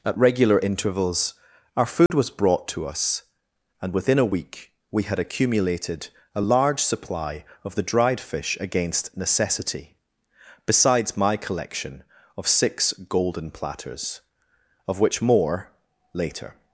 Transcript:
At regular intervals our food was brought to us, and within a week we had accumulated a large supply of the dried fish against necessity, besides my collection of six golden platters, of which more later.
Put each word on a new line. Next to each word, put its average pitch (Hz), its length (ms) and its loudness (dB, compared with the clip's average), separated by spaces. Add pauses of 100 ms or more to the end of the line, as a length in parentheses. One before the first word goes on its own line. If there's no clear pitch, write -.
At - 140 -2
regular 123 420 6
intervals 92 720 -2 (420)
our 120 100 4
food - 280 4
was 139 160 2
brought 92 400 2
to 80 160 -6
us, - 380 -4 (580)
and 92 120 -4
within 113 240 2
a 117 140 2
week - 440 -6 (180)
we 107 140 2
had 98 140 -2
accumulated 90 920 -2 (260)
a 104 60 -2
large 127 420 2
supply 78 640 -6 (180)
of 95 120 -10
the 101 80 0
dried 120 360 2
fish - 400 -6
against 87 560 -4
necessity, - 800 -4 (680)
besides 123 520 2
my 104 200 2
collection 71 680 -8 (340)
of 98 100 -6
six - 440 0
golden 90 600 -2
platters, - 680 -10 (680)
of 95 140 -2
which 107 220 2
more 95 500 2 (420)
later. 80 420 -6 (180)